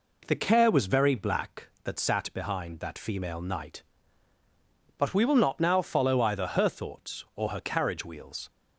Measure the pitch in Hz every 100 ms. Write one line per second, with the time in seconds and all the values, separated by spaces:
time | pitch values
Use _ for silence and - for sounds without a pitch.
0 | _ _ - 143 - 226 233 165 95 131
1 | 143 120 101 85 80 - - _ - 90
2 | - 104 - - 92 95 85 80 82 -
3 | - 98 90 82 90 90 73 - _ _
4 | _ _ _ _ _ _ _ _ _ _
5 | 143 190 240 285 147 - 165 185 175 147
6 | 131 131 113 98 92 165 208 - 87 -
7 | - - - - 107 101 - 165 131 85
8 | - 76 67 - - _ _